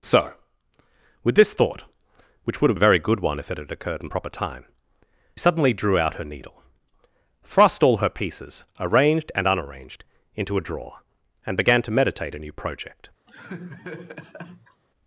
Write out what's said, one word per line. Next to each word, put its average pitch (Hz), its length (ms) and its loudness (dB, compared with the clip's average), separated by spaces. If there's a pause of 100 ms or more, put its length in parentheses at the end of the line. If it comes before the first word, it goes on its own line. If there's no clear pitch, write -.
So, - 300 2 (880)
with 120 120 2
this 208 180 6
thought - 300 0 (600)
(which - 160 -4
would 147 120 4
have 98 60 0
a 95 140 4
very 95 120 6
good 104 220 0
one 76 180 -2
if 71 100 -12
it - 80 -6
had 76 140 -12
occurred 82 320 -8
in 76 60 -10
proper - 240 -6
time), 67 340 -8 (720)
suddenly 156 360 2
drew 98 260 0
out 80 160 0
her 85 100 -10
needle, 73 380 -16 (800)
thrust - 400 4
all 123 140 6
her 98 120 0
pieces, - 540 -8 (160)
arranged 139 560 0
and 90 140 0
unarranged, 69 560 -6 (320)
into 101 200 -4
a 92 40 0
drawer, 71 400 -10 (440)
and 104 120 -4
began 120 260 4
to - 80 -6
meditate 104 440 -2
a 76 40 -12
new 76 140 -12
project. - 560 -10 (2000)